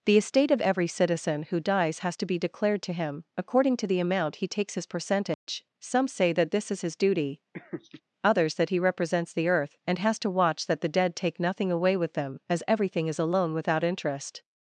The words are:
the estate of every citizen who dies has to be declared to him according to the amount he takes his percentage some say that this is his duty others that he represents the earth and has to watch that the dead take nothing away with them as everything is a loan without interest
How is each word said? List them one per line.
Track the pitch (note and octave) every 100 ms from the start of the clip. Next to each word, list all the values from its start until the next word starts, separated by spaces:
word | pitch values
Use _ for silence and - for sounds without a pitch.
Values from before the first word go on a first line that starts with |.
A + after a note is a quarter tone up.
the | - G#3
estate | - C4+ C#4+
of | C4
every | F#3+ F#3+ E3+
citizen | - F3 E3 - D3+
who | D#3 F3
dies | F3 G3 E3 D#3+
has | F3+ -
to |
be | F3+ F3
declared | F3 - G#3 G#3
to | -
him | F3 D#3 C#3+ - -
according | - B3+ C4+ B3
to | F#3+
the | F3+
amount | F3 F#3+ D#3 -
he | F#3
takes | - G3+
his | F#3+ -
percentage | F3 - G3+ G3+ - - - _ _
some | - B3 C4+
say | - F3+
that | E3+ E3
this | G#3 -
is | G3
his | F3
duty | - G3 F#3 C#3+ C#3+ _ D3 - D#3+ _ - _ _
others | G3 G3 D#3+
that | - E3
he | F3+
represents | F#3 - E3+ F3 E3+
the | - E3
earth | F3 C#3+ _ -
and | F3+
has | G#3+ A3
to | G#3+
watch | F3+ F3 D3+ -
that | D#3+
the | E3
dead | F#3 F#3 -
take | F3 -
nothing | F3 F#3+ F#3+
away | E3+ F#3 F#3+
with | E3
them | - C#3 C3+ -
as | E3+ -
everything | A3 G3 F3+ D#3+
is | D3+
a |
loan | E3 F#3 E3+
without | D#3+ D#3 D#3+
interest | E3+ F#3 D3+ C#3 - - _ _